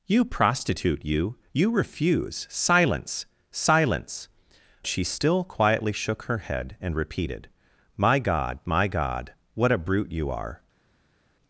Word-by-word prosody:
»You 230 +5 +5
prostitute, 130 - 0
you! 80 +9 -1 0.2
You 185 - +3
refuse! 175 -6 0
Silence! 175 - +3 0.3
Silence!« 160 0 +2 0.6
She 90 - 0
still 175 - +1
quietly 110 - +2
shook 110 +1 -3
her 120 -2 -2
head 65 -8 -6
and 90 -4 -4
repeated: 80 -1 -5 0.5
»My 135 +4 +5
God! 70 - -1
My 100 - +2
God! 65 -9 -4 0.2
What 125 +3 +3
a 125 - +4
brute 95 +2 -2
you 75 -4 -3
are. - - -8
105 Hz, 125 wpm, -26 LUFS, -, 0.6 s, You